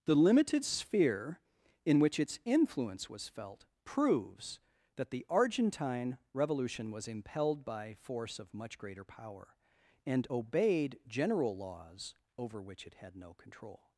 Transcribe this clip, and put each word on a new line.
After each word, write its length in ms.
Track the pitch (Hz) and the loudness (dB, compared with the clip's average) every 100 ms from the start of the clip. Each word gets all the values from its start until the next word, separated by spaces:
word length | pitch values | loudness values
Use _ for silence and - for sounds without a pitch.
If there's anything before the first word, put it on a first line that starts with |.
The 100 | - | 6
limited 500 | 147 175 254 294 302 | 8 8 8 6 0
sphere 720 | - - - 214 147 98 123 170 _ _ _ _ | 0 -6 -2 4 4 2 -6 -12 _ _ _ _
in 140 | - 147 | 4 6
which 200 | 151 - | 6 4
its 200 | 147 - | -2 -4
influence 640 | 233 285 320 - 117 95 - | 2 4 4 0 -4 -6 -12
was 200 | 104 - | -12 -12
felt 360 | - 98 101 _ _ | -12 -12 -14 _ _
proves 720 | - - 285 147 95 - - - _ _ _ | -6 0 2 2 0 -12 -16 -16 _ _ _
that 160 | - 131 | -10 -6
the 140 | 127 - | -8 0
Argentine 880 | 180 247 233 220 - 139 123 123 127 _ | 4 4 4 0 0 -4 -2 -4 -6 _
revolution 580 | 131 151 143 123 - 110 | -2 0 0 -2 -4 -8
was 160 | 107 117 | -8 -8
impelled 560 | 110 - 156 151 151 | -10 -8 0 0 0
by 300 | 131 110 107 | -6 -8 -10
force 460 | 107 - 120 113 - | -14 -8 -8 -8 -10
of 140 | 98 | -12
much 240 | 104 113 - | -12 -12 -12
greater 260 | 101 95 | -12 -12
power, 520 | 95 - 113 98 95 _ _ _ _ _ | -16 -14 -14 -14 -18 _ _ _ _ _
and 220 | - 131 120 | -2 0 0
obeyed 720 | 123 113 156 220 170 143 - - | -4 0 2 4 2 0 -6 -8
general 500 | 113 175 214 120 95 | -2 0 2 0 -2
laws 580 | 95 85 82 92 - _ _ - | -10 -12 -16 -16 -16 _ _ -10
over 240 | 120 110 | -10 -10
which 260 | 95 92 - | -12 -14 -16
it 80 | |
had 200 | - 98 | -16 -18
no 180 | 92 87 | -16 -18
control. 500 | 92 107 - 110 92 _ | -20 -20 -18 -18 -18 _